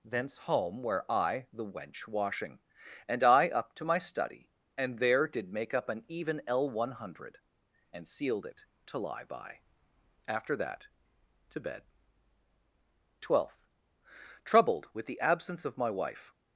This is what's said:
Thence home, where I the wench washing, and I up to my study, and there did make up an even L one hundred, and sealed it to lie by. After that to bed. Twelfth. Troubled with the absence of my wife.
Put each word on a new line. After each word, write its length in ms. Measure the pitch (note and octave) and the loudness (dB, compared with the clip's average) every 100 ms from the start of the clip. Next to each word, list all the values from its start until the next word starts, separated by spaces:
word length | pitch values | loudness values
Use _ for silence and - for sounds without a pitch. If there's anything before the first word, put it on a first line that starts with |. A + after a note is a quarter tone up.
Thence 360 | A2+ A#2+ C#3 - - | -2 -4 -2 -8 0
home, 320 | C#3+ F2+ A2 | 0 0 -4
where 280 | A#2+ F#2+ - | -2 -2 0
I 340 | A2+ F2 A#2+ - | 2 2 -2 -6
the 120 | A2 | -10
wench 420 | G#2+ F#2+ C#2+ - - | -8 -8 -12 -12 -4
washing, 520 | G#2 G2+ - F#2 C2+ _ _ - - - | -2 -2 -2 -8 -10 _ _ -20 -16 -6
and 160 | A#2+ | 6
I 260 | B2 C3 F3 | 8 8 8
up 260 | A#2 - | 0 -4
to 100 | - | -8
my 140 | D#3+ F3 | 0 0
study, 500 | - - B1+ - - _ _ | 0 -4 -4 -6 -20 _ _
and 220 | - C3 A#2 | -4 -4 2
there 300 | B2 B2+ D3+ | 4 6 4
did 260 | B2+ F#2 | -2 -4
make 220 | G#2+ A2+ | -4 0
up 140 | B2+ - | -2 -2
an 160 | A2 - | -8 -8
even 340 | E3 D#3 D3+ - | -6 -4 -4 0
L 200 | B2+ C#3+ | 0 2
one 260 | A2 A#2+ | 0 -2
hundred, 440 | A#2 G#2+ D#2 A#1+ - _ _ _ _ _ | -4 -12 -12 -16 -16 _ _ _ _ _
and 140 | F2 E2 | -12 -8
sealed 400 | - C#3 G#2+ D#2 | -2 0 -2 -4
it 180 | - - _ - | -14 -20 _ -8
to 100 | C3+ | -6
lie 280 | F2+ A1+ | -4 -6
by. 360 | - A#2+ F#2 - _ _ _ _ _ _ - | -8 -10 -10 -16 _ _ _ _ _ _ -4
After 280 | A2 - | -4 -2
that 320 | C3 D2+ G1+ - _ _ _ _ _ _ | -2 -2 -6 -14 _ _ _ _ _ _
to 100 | D#3 | -8
bed. 240 | F#2 - - _ _ _ _ _ _ _ _ _ _ _ _ _ | -8 -8 -14 _ _ _ _ _ _ _ _ _ _ _ _ _
Twelfth. 480 | - C3+ D#2 - _ _ _ _ - - - - | 2 2 2 -10 _ _ _ _ -20 -20 -20 -16
Troubled 460 | - A#3 A#2+ E2 - | 6 6 6 0 -4
with 140 | A2 | -8
the 140 | - - | -6 0
absence 460 | C#3+ E3+ - E3+ | 2 2 0 -6
of 120 | C#3 B2 | -6 -2
my 140 | A#2 | 0
wife. 420 | F#2+ D2 - - _ _ | 0 -2 -4 -20 _ _